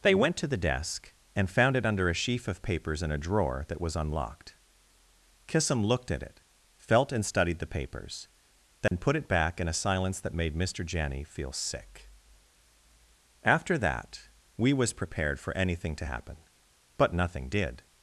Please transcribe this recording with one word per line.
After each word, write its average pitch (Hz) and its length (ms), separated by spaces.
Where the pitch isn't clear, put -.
They 98 140
went 135 220
to 165 100
the 135 100
desk 80 560
and 95 140
found 131 260
it 123 100
under 98 240
a 82 40
sheaf 120 340
of 92 160
papers 80 400
in 78 80
a 76 60
drawer 76 500
that 76 140
was 80 140
unlocked. 76 600
Kissam 143 380
looked 117 260
at 69 120
it, - 180
felt 120 360
and 110 140
studied 85 340
the - 80
papers, - 600
then 92 160
put 139 180
it 151 120
back 85 340
in 85 60
a 82 60
silence 95 460
that - 140
made 82 220
Mister 87 280
Janney 73 400
feel 67 280
sick. - 580
After 165 340
that 69 440
we 127 160
was 127 200
prepared 73 460
for - 160
anything 87 400
to 73 100
happen, 67 340
but - 160
nothing 85 360
did. 73 340